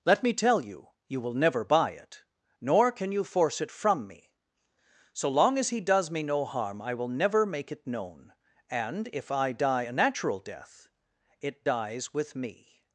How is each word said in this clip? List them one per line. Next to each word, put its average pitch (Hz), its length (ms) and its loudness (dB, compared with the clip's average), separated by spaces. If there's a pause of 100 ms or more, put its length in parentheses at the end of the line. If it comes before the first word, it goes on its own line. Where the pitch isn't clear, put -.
Let 190 200 4
me 240 100 2
tell 220 280 2
you, 101 280 -12 (180)
you 131 140 -6
will 120 120 -4
never 131 300 2
buy 139 280 4
it, - 320 -18 (360)
nor 190 320 4
can 196 200 -6
you 196 120 0
force 170 380 0
it 156 100 -4
from 175 360 0
me! - 240 -20 (800)
So - 160 -4
long 180 300 4
as 262 100 -2
he 233 120 -4
does 185 300 2
me 160 120 -4
no 147 220 0
harm 104 360 -4
I 120 140 -4
will 123 140 -4
never 190 360 2
make 156 260 -6
it - 160 -10
known, 90 460 -8 (380)
and 127 420 -4
if 139 180 -8
I 135 220 0
die 131 300 0
a 120 100 -6
natural 151 480 0
death, - 480 -16 (540)
it 139 240 -8
dies 120 500 -4
with 147 220 -4
me!" - 480 -12 (100)